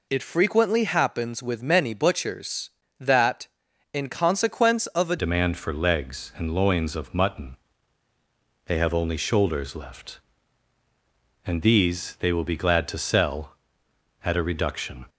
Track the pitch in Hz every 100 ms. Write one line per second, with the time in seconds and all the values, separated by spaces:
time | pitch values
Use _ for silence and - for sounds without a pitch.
0 | _ 135 - 170 202 220 208 226 202 175
1 | 135 - 117 117 123 117 131 175 131 104
2 | 156 175 113 98 - - - _ _ _
3 | 131 127 117 - - _ _ _ _ 143
4 | 139 - 170 196 220 - 226 233 - 170
5 | 170 170 85 87 90 85 - 73 87 80
6 | 65 65 - - 82 85 98 90 80 82
7 | 73 92 98 - 67 65 _ _ _ _
8 | _ _ _ _ _ _ - 82 82 85
9 | 82 78 - 110 98 76 69 78 67 -
10 | - - _ _ _ _ _ _ _ _
11 | _ _ _ _ - 85 98 113 87 87
12 | - - 90 85 80 82 90 85 80 80
13 | - 107 80 73 73 _ _ _ _ _
14 | _ _ 90 85 85 82 80 - - 67
15 | 65